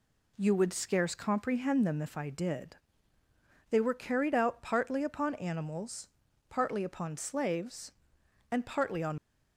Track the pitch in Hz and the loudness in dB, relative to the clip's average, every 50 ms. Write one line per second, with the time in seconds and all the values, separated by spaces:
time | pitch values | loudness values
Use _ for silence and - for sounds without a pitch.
0 | _ _ _ _ _ _ _ - 196 208 202 185 190 180 - - - - 208 185 | _ _ _ _ _ _ _ 2 4 4 6 6 4 4 2 -6 -2 2 2 2
1 | 175 170 - - - 214 208 208 - 254 254 240 254 269 277 269 220 175 151 151 | 2 2 -2 -4 0 0 0 0 0 -2 -2 0 0 2 4 4 4 4 2 -2
2 | 151 147 - 156 147 147 139 - 175 180 151 127 - 170 - - _ _ _ _ | -4 -6 -6 -8 -8 -6 -4 -2 -2 -2 -2 -4 -6 -12 -20 -20 _ _ _ _
3 | _ _ _ _ _ _ _ _ _ _ _ _ _ _ - 220 220 247 247 - | _ _ _ _ _ _ _ _ _ _ _ _ _ _ 2 4 4 4 0 -2
4 | - - 254 254 277 302 277 240 226 240 - - - - 226 233 247 - 262 269 | -2 0 0 2 2 4 4 4 4 2 0 -4 -4 0 0 0 2 2 -2 -2
5 | 285 294 - - 294 294 285 - 185 175 165 165 156 156 156 165 202 240 - - | -2 -2 -2 -2 -2 -2 -2 -4 -4 -4 -2 -2 -4 -4 -6 -6 -8 -8 -10 -14
6 | - _ _ _ _ _ _ _ _ _ - 262 254 - - 208 185 185 - - | -14 _ _ _ _ _ _ _ _ _ -2 -2 0 0 0 -2 -4 -4 -4 -6
7 | 175 160 156 - - - - 285 285 196 170 170 185 247 - - - - _ _ | -6 -6 -6 -8 -8 -6 -2 0 0 0 0 0 -4 -8 -12 -14 -16 -16 _ _
8 | _ _ _ _ _ _ _ _ _ _ 240 247 240 - - 294 277 - 196 170 | _ _ _ _ _ _ _ _ _ _ -4 -4 -4 -2 -2 -2 0 0 -2 -2
9 | 160 156 151 151 _ _ _ _ _ _ _ | -2 -2 -4 -6 _ _ _ _ _ _ _